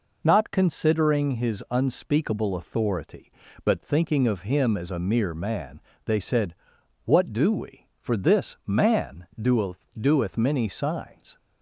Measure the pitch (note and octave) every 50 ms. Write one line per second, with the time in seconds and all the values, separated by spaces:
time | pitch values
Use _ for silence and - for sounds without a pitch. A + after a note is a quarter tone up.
0 | _ _ _ _ - D#3 F3+ G#3+ G#3+ - - F#3 F#3+ F3 - - - D#3 D#3+ D#3
1 | D#3 D3+ D3 D3 D3 C#3+ C3 A#2 B2 A#2 G#2+ G2+ - _ B2 B2+ C3+ C3 - -
2 | - _ C#3 D#3 D3+ - - G#2 A2 G2+ F#2+ F2 D#2+ _ - A2+ A2 G#2 F#2+ E2
3 | D2+ - - C#2 - _ _ - - - - - _ G#2 G2 E2+ _ - C#3+ D#3
4 | E3+ - D#3 C#3+ B2+ A#2+ G#2 F2 E2 G2+ C3+ D3 C3+ A#2+ G#2+ F2+ F2 E2+ F2+ E2+
5 | F2 F#2+ A2 A#2+ G#2+ F2 D#2+ D#2+ F#2 G#2+ A2+ F#2 D2 C2 - E2 _ _ _ _
6 | _ - A2 G#2+ - - C3 A#2 G#2+ F2 - _ _ _ _ _ _ _ _ _
7 | _ - C3 F3 F#3+ D#3 G#2+ A2+ C#3+ G#3 A3+ G#2+ D2 - - - _ _ _ _
8 | _ - A#2+ G2+ F2+ E3+ G#3 G3 - - - _ _ - G2 A2+ E3+ A3+ A#3+ E3
9 | D#2+ B1 C2+ E2 F2 _ - - G#2 B2+ B2 A#2 G2+ F#2 F2+ _ _ _ _ A2
10 | G#2+ C#3 D#3 C#3+ A2+ F#2+ - A#2 A2+ C3+ D3+ C3+ A#2 G#2 - - C#3+ D3 F3 D3
11 | - - - _ _ - - _ _ _ _ _